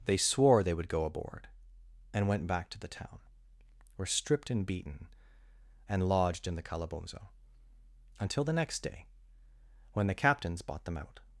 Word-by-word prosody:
They 100 -3 +3
swore 130 +1 +7
they 90 -2 +1
would 85 +1 -5
go 80 -1 0
aboard, 80 - -8 0.7
and 100 -1 +1
went 100 -3 0
back 90 -1 -2
to - - -10
the - - -11
town, - - -14 0.8
were 95 - -5
stripped 145 +10 +1
and 110 -6 0
beaten, 80 -4 -7 0.8
and 95 -2 +1
lodged 90 -2 +2
in 90 - -3
the 85 - -8
calabozo, 80 0 -8 0.9
until 100 +8 0
the 160 +2 0
next 165 -2 0
day, - - -9 0.9
when 105 -1 +1
the 95 - 0
captains 95 -9 +3
bought - - -10
them 85 -2 -6
out. 75 - -14
95 Hz, 165 wpm, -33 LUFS, 85-105 Hz, 0.9 s, swore